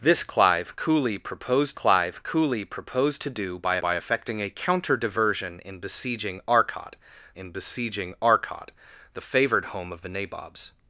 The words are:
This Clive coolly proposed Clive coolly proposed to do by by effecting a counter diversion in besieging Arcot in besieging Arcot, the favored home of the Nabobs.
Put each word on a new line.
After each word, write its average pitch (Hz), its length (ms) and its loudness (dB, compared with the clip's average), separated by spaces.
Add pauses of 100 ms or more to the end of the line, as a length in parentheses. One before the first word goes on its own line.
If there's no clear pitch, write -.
This 156 200 4
Clive 90 520 4
coolly 131 440 0
proposed 135 580 -2
Clive 90 520 2
coolly 131 440 0
proposed 131 580 -2
to 143 80 -4
do 95 300 -4
by 90 180 0
by 87 180 0
effecting 107 460 -2
a 101 80 -4
counter 180 480 0
diversion 101 640 0
in 95 180 -14
besieging 101 680 -6
Arcot - 480 2 (380)
in 92 180 -12
besieging 98 720 -6
Arcot, - 500 2 (440)
the - 80 -10
favored 120 440 2
home 90 260 -6
of 85 100 -10
the 92 80 -8
Nabobs. 87 640 -10 (160)